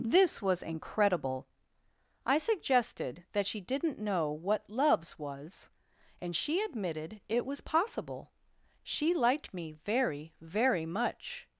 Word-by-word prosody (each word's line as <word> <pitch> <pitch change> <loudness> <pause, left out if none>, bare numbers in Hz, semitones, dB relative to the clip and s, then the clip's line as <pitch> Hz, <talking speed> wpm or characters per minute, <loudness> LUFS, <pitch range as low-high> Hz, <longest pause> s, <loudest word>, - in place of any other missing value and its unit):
This 350 +9 +5
was 185 -3 +1
incredible. 160 -5 0 0.8
I 275 +3 +5
suggested 250 - +1
that 205 -1 +1
she 210 +1 0
didn't 270 - -1
know 185 -8 0
what 190 +8 -1
loves 230 - +2
was, 145 +3 -9 0.5
and 175 -2 -2
she 320 - +2
admitted 200 - -4
it 240 +2 +1
was 280 +1 -4
possible: 340 +8 -1 0.5
she 325 +3 +2
liked 255 - +2
me 165 -3 -6
very, 160 - -1
very 190 +3 +2
much. 240 - -3
205 Hz, 125 wpm, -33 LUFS, 165-270 Hz, 0.8 s, This